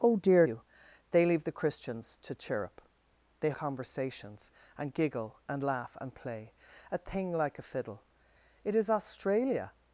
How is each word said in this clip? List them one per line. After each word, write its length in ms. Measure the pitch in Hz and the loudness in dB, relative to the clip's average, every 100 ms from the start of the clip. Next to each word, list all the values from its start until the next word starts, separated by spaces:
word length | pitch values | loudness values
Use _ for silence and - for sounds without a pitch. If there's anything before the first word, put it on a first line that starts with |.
Oh, 120 | 240 | 6
dear, 340 | 226 196 180 160 | 6 6 8 8
you, 160 | 117 _ - - - _ | 4 _ -20 -20 -20 _
they 160 | 170 175 | 4 6
leave 180 | 170 | 4
the 160 | 165 - | 0 -2
Christians 580 | 156 - - 113 110 - | -2 -2 -6 -8 -10 -14
to 160 | - 139 | -12 -10
chirrup 460 | - 117 90 - _ _ _ _ _ _ | -4 -4 -4 -12 _ _ _ _ _ _
they 100 | 156 | -2
conversations 1000 | 135 151 135 127 - 131 - 107 104 - _ - - | -2 -6 -4 -6 -4 -4 -6 -12 -16 -20 _ -20 -8
and 160 | 147 | -6
giggle 460 | 147 156 127 110 - - | 0 0 0 -8 -10 -8
and 160 | 139 | -2
laugh 340 | 139 131 120 - | -2 -2 -6 -12
and 140 | 131 | -12
play 400 | - 135 113 110 _ - - - | -10 -10 -10 -12 _ -20 -20 -8
a 60 | 175 | -8
thing 340 | - 196 185 | -6 -6 -2
like 260 | 165 147 - | 0 -2 -4
a 40 | |
fiddle 420 | - 135 117 101 _ _ _ _ _ _ | -8 -6 -6 -12 _ _ _ _ _ _
it 120 | 208 214 | 0 0
is 140 | 208 | 2
Australia! 840 | 220 - - 196 208 269 196 95 _ _ | -2 -2 -4 0 0 0 -2 -6 _ _